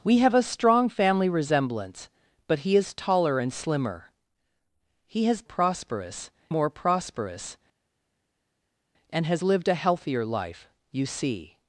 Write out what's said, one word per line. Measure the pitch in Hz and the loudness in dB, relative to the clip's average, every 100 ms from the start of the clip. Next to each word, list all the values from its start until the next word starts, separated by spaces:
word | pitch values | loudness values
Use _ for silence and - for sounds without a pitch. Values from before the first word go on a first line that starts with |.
"We | 202 240 | 4 4
have | 254 | 6
a | 247 | 4
strong | 233 - 233 233 247 | 0 0 4 4 2
family | - 190 190 185 | 2 2 4 2
resemblance, | 170 143 147 135 113 95 - - _ _ _ - | 0 2 2 2 -4 -8 -14 -20 _ _ _ -2
but | 151 | -2
he | 185 | 4
is | 196 196 | 2 2
taller | - - 185 165 131 | -8 0 2 2 0
and | 127 | -2
slimmer. | - - 147 123 87 - _ _ _ _ _ _ _ _ _ | -4 -4 -2 -2 -6 -16 _ _ _ _ _ _ _ _ _
He | _ 220 | _ 0
has | 220 233 | 0 0
prosperous | - - 180 180 - 110 90 - - _ _ | -4 0 0 0 -6 -8 -8 -12 -16 _ _
more | 160 151 | -2 -2
prosperous, | - 175 180 - - 101 87 - - _ _ _ _ _ _ _ _ _ _ _ _ _ _ _ | -2 -2 -2 -4 -10 -10 -10 -16 -18 _ _ _ _ _ _ _ _ _ _ _ _ _ _ _
and | 156 | -4
has | 160 170 | -2 0
lived | 185 196 180 | 2 0 0
a | |
healthier | 175 190 175 - 127 | 0 0 0 -2 -4
life, | 110 113 90 - - _ _ | -2 -4 -6 -12 -20 _ _
you | 131 131 | -6 -6
see." | - 143 101 76 _ | -4 -6 -6 -10 _